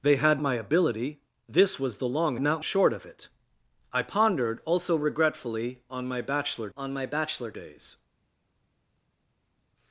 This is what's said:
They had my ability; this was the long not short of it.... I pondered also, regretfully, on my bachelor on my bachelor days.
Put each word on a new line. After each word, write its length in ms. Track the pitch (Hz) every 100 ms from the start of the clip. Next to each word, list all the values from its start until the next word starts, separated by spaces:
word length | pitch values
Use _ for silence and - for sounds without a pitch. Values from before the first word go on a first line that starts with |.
They 140 | 143
had 260 | 135 151 147
my 140 | 147 123
ability; 640 | 104 165 165 110 131 151 _ _ -
this 320 | 117 196 -
was 180 | 131 -
the 100 | 127
long 300 | 135 165 120
not 260 | 143 156
short 300 | - 196 180
of 120 | 104
it.... 240 | 87 - - _ _ _ _ _ _
I 100 | 127
pondered 580 | 120 202 220 165 117 113
also, 300 | - 175 -
regretfully, 880 | 160 147 127 156 151 123 113 120 127 _
on 160 | 127 127
my 140 | 123
bachelor 480 | 117 143 139 - 104 113
on 140 | 135
my 140 | 135
bachelor 440 | 131 147 156 - 117
days. 480 | 104 82 73 - - _ _ _ _ _ _ _ _ _ _ _ _ _ _ _ _ _ _ _